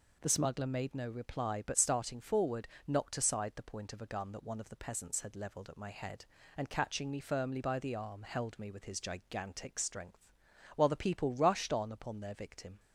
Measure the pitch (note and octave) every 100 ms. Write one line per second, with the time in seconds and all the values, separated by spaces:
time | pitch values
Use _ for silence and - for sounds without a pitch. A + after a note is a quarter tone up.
0 | - - D3 - C#3 C3 C3 B2+ C3 C3+
1 | A#2+ A#2 A#2+ - A#2 G#2+ G#2+ B2 - B2
2 | A#2 B2 - G#3+ E3 A#2 - - - C#3+
3 | - - - A2 G#2+ - - G#2+ G#2 G#2+
4 | A2+ G#2 G2 G#2 - A2 A2 - - A2+
5 | F2 - G#2 G2 G2+ F#2 G2+ - G2+ -
6 | G2 G2+ - - - - C#3 - - -
7 | C#3 C#3 - C#3 C3 C3 B2+ C3 C3+ A2+
8 | G#2+ G2+ G#2+ B2+ A#2 - G#2 G2 - F#2+
9 | - F2+ _ A2 F#2+ - - - - G2+
10 | F2+ - - _ - - - - D3 D3
11 | G3 E3+ C#3+ B2 D#3+ F#3+ - B2 G#2+ A2
12 | B2 G#2+ G2+ G#2 G#2 - F#2+ G2+ _